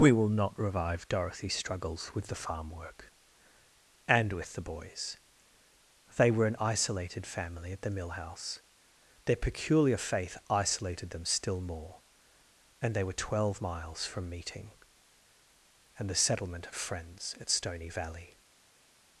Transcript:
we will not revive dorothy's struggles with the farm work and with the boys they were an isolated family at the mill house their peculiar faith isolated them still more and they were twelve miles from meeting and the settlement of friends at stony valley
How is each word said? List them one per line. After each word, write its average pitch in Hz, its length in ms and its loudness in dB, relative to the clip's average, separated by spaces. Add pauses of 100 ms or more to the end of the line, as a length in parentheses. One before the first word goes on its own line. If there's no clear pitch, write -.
we 147 100 12
will 110 180 6
not 104 280 4
revive 90 520 0
dorothy's 92 440 0
struggles 90 600 -4
with 110 100 -2
the - 160 -6
farm 80 300 -4
work 80 400 -14 (960)
and 110 260 6
with 85 200 -6
the - 80 -6
boys - 560 -8 (1000)
they 120 140 8
were 110 160 4
an 110 100 0
isolated 101 680 -2
family 85 480 -8
at - 80 -10
the 107 80 -2
mill 90 220 -4
house - 500 -10 (640)
their 123 100 4
peculiar 139 600 4
faith 92 400 -2 (120)
isolated 95 600 0
them 85 160 -8
still - 340 0
more 80 400 -8 (840)
and 113 120 0
they 101 100 2
were - 240 -2
twelve 107 380 0
miles 85 440 -6
from 90 240 -6
meeting 87 440 -10 (1200)
and 98 140 -4
the 87 100 0
settlement 90 460 0
of - 80 -14
friends 87 640 -8
at - 100 -10
stony 85 400 -2
valley 82 460 -8 (840)